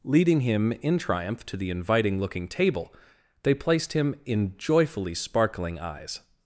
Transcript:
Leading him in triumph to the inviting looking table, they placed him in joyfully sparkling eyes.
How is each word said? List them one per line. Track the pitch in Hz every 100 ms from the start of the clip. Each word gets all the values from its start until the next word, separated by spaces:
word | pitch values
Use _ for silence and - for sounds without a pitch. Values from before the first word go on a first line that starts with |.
Leading | 127 151 175 160
him | 123 107 110
in | 113 143 175
triumph | - 90 90 117
to | - 95
the | 92
inviting | 90 85 113 104 95
looking | 95 90 87
table, | - 190 120 82 - - _ _ _
they | 139
placed | 139 - 165 -
him | 156 147 -
in | - 107 98 95
joyfully | - 156 156 - 92
sparkling | 85 - 113 110 - 85 85
eyes. | 82 71 76 - _ _